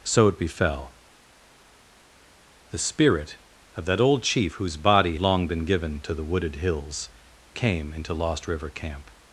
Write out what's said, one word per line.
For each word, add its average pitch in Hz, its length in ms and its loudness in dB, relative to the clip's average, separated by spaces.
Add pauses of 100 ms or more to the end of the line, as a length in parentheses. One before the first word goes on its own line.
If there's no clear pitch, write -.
So 113 240 6
it 92 120 2
befell: 80 560 -2 (1800)
the - 80 -8
spirit 95 580 2 (400)
of 82 80 -8
that 92 160 2
old 131 220 4
chief 95 320 0
whose 87 240 -6
body 90 420 4
long 92 280 2
been 82 180 -2
given 80 360 -2
to 85 120 -6
the 80 100 -6
wooded 80 320 -2
hills 78 540 -4 (440)
came 82 400 -2
into 80 200 -6
Lost 82 340 -2
River 78 220 -4
camp. 71 420 -12 (200)